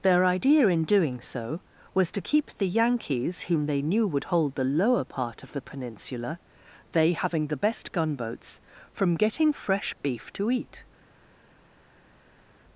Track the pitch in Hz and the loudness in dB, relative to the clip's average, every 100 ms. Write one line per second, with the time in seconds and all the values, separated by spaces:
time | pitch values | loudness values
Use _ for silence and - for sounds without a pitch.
0 | 190 180 185 180 262 311 220 165 156 208 | 4 4 4 2 4 6 6 4 4 4
1 | 151 123 - 127 113 160 _ _ - 190 | 2 -2 -6 -6 -4 -6 _ _ -4 0
2 | 180 - - 302 - - 190 202 233 247 | 0 -2 0 0 0 -4 0 2 2 0
3 | - 127 139 180 - 165 147 139 147 208 | -2 -2 -2 -6 0 0 2 0 0 0
4 | 214 143 - 175 147 135 131 147 214 226 | 2 -2 0 0 0 0 0 2 2 0
5 | 131 - 120 - 135 143 - 139 127 107 | -2 -4 -6 -6 -10 -10 -8 -8 -8 -10
6 | - 120 120 170 _ _ - - _ 170 | -8 -6 -6 -8 _ _ -20 -20 _ 2
7 | 160 170 175 165 151 147 208 233 - 170 | 2 2 -2 -2 -2 0 -2 -2 -6 -2
8 | 156 135 113 - - - - - - - | -2 -2 -4 -6 -10 -14 -16 -20 -20 -2
9 | 185 165 214 - 311 - - 196 - - | 0 2 0 2 0 0 -2 -2 -2 -4
10 | 143 120 - - 214 254 - - - _ | -4 -4 -8 -4 -2 -2 -4 -14 -20 _
11 | _ _ _ _ _ _ _ _ _ - | _ _ _ _ _ _ _ _ _ -20
12 | _ _ _ _ _ _ - | _ _ _ _ _ _ -20